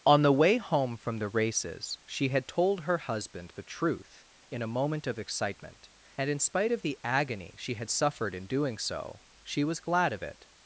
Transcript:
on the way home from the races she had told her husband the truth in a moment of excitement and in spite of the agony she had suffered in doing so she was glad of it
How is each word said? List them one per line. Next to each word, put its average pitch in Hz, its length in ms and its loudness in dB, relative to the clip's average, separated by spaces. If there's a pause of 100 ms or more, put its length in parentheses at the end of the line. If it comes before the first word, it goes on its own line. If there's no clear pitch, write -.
on 147 180 10
the 143 80 8
way 156 260 6
home 135 400 0
from 113 200 -4
the 104 120 -2
races 110 760 -2
she - 240 -2
had 131 180 0
told 185 340 2
her 170 160 0
husband 101 580 -6
the 101 80 -10
truth - 640 -4 (240)
in 123 120 -6
a 113 60 -4
moment 143 380 -2
of 113 140 -4
excitement - 680 -6 (280)
and 135 120 -2
in 143 100 -2
spite 208 320 0
of 233 100 0
the 139 220 -2
agony 120 540 -2
she - 180 -6
had 107 140 -8
suffered 117 440 0
in 92 140 -10
doing 131 300 -2
so - 440 -6 (220)
she - 200 -2
was 160 160 -2
glad 170 320 2
of 98 120 -6
it - 240 -12 (180)